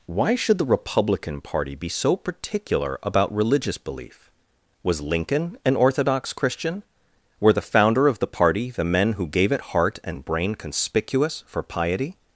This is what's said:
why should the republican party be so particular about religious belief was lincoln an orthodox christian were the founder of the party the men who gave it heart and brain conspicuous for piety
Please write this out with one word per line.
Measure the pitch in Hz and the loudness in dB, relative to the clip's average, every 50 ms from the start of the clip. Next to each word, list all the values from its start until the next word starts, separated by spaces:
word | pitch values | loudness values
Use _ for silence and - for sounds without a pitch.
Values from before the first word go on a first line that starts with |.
| _ | _
why | - 85 95 120 180 240 | -6 -2 0 2 2 0
should | 240 - - 214 | 0 2 2 2
the | 180 156 | 2 4
republican | 131 110 - - - - - 104 107 98 - - - 73 71 | 2 2 0 0 0 0 2 2 2 0 0 -2 -6 -8 -8
party | - - - 76 73 67 69 | -8 -4 -2 -2 -2 -2 -6
be | 69 85 85 | -8 -8 -6
so | - - - 131 175 | -6 0 0 0 0
particular | - _ - 170 _ - - - 208 _ - 92 78 71 69 67 - - | 0 _ -8 -8 _ -8 -6 -6 -6 _ 0 0 0 0 -2 -4 -4 -6
about | 104 98 98 98 - 104 | 0 2 2 2 2 0
religious | 104 107 113 135 143 - 107 - | 0 2 2 2 0 0 -4 -6
belief | - _ - 69 65 62 - - _ _ _ _ _ _ _ _ _ _ _ _ _ - | -6 _ -10 -10 -10 -12 -14 -18 _ _ _ _ _ _ _ _ _ _ _ _ _ -2
was | 90 87 73 | -2 -2 0
lincoln | 73 73 85 82 80 - 139 151 170 170 208 - _ | -2 -2 -2 -2 0 0 -2 -2 -2 -4 -10 -2 _
an | 135 135 | 0 2
orthodox | - 127 131 131 - 135 143 139 131 - - - | 4 4 2 2 2 0 0 0 -2 -4 -8 -6
christian | - - 127 - - - 165 175 202 - _ _ _ _ _ _ _ _ _ _ _ | -2 -2 -2 -2 -4 -6 -6 -6 -6 -12 _ _ _ _ _ _ _ _ _ _ _
were | 101 107 98 | 4 4 4
the | 101 | 4
founder | - - - 110 104 110 113 123 143 | -2 2 4 4 4 6 4 4 2
of | 147 117 - | 2 2 0
the | - | -4
party | - - - 87 82 82 101 123 127 | -6 2 4 4 4 4 2 -4 -4
the | 123 - 85 | -4 -2 0
men | 85 87 90 98 113 110 | 2 2 2 2 0 0
who | 104 92 | -2 -4
gave | 76 76 90 95 104 | -2 2 2 2 2
it | 139 - | 0 -4
heart | - - - 90 85 95 - - - | -6 -2 0 2 2 2 -2 -6 -8
and | 87 78 69 65 | -8 -8 -8 -6
brain | - 82 80 87 101 107 | -4 -2 -2 -2 -2 -4
conspicuous | - - 78 71 - - - - 110 107 - - 131 143 160 - - - | -6 -8 -8 -6 -4 -6 0 -2 -2 -2 0 -2 0 0 -2 -4 -10 -14
for | _ - 82 80 | _ -8 -8 -6
piety | _ - 85 82 87 90 104 135 170 190 _ _ _ _ | _ -4 -2 0 0 0 -2 -4 -8 -8 _ _ _ _